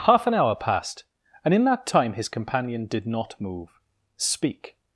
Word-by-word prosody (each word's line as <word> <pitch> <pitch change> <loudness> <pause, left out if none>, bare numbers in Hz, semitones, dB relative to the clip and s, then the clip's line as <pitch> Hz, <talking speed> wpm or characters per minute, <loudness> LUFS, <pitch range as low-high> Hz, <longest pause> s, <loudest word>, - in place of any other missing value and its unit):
Half 235 +1 +7
an 240 - +3
hour 225 - +4
passed, - - -3 0.4
and - - +5
in 215 +5 +6
that 255 -1 +2
time 115 -4 +3
his 110 +1 -4
companion 120 0 -4
did 110 +2 -4
not 115 0 -5
move 90 -4 -9 0.5
speak. - - -1
115 Hz, 170 wpm, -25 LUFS, -, 0.5 s, Half